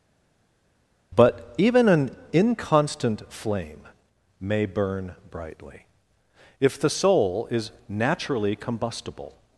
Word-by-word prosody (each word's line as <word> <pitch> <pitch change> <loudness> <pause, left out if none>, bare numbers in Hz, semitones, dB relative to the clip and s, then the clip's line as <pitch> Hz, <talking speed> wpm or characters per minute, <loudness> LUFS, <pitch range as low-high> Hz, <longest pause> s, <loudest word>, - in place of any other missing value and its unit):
But 120 0 +4
even 240 +5 +5
an 145 - +3 0.2
inconstant 150 - +1
flame 90 -9 -7 0.6
may 105 +2 -1
burn 95 -2 -5 0.2
brightly, - - -15 0.7
if 135 0 +2
the 155 - +2
soul 145 - +2
is 115 -2 -3 0.2
naturally 110 - -1
combustible. 120 0 -8
120 Hz, 90 wpm, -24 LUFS, 105-150 Hz, 0.7 s, even